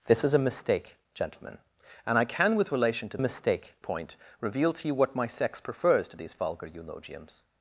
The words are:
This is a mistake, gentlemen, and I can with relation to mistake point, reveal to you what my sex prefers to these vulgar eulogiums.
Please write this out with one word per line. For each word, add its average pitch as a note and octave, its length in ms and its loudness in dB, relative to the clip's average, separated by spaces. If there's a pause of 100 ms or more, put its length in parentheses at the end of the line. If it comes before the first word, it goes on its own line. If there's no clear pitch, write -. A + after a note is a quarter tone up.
This - 160 6
is C#3+ 100 4
a D3 60 6
mistake, - 580 0 (160)
gentlemen, - 460 -8 (480)
and A#2 100 4
I A#2 80 6
can G3 300 -2
with G#3 160 0
relation A#2 380 0
to - 80 -8
mistake - 600 -2
point, E2 380 -8 (240)
reveal C3 320 0
to E3 140 -6
you D3 80 0
what C3 200 4
my B2 120 0
sex - 320 -4
prefers B2+ 480 2
to - 100 -14
these D#2+ 180 -10
vulgar E2+ 340 -4
eulogiums. D#2+ 760 -14 (180)